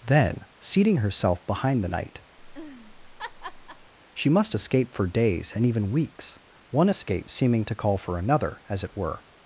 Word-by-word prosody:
Then, - - +3
seating 200 0 +4
herself 95 -4 0
behind 120 +3 0
the 90 - -4
knight, 90 -1 -7 1.9
she 140 - +1
must 210 +6 +4
escape 130 -3 +1
for 100 -3 -1
days, 115 +4 +1
and 115 +3 +2
even 110 -4 0
weeks, 155 -1 -3 0.3
one 165 +9 +4
escape 200 - -2
seeming 120 -5 +2
to 115 - -5
call 100 -2 0
for 90 -2 -6
another, 140 - 0
as 100 -2 0
it 90 - -10
were. - - -6
115 Hz, 150 wpm, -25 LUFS, 100-140 Hz, 1.9 s, seating